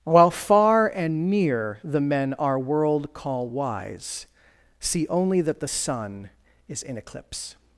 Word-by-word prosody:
While 170 +2 +8
far 215 +4 +5
and 165 -3 -2
near 120 - 0
the 150 0 -1
men 140 -1 0
our 135 -2 0
world 150 +2 -1
call 130 -3 -5
wise 120 -6 -7 0.5
See 160 -3 -1
only 185 +1 +2
that 155 -2 -3
the 145 - -6
Sun 105 - -4 0.4
is - - -7
in - - -11
eclipse. - - -12
150 Hz, 140 wpm, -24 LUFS, 130-170 Hz, 0.5 s, While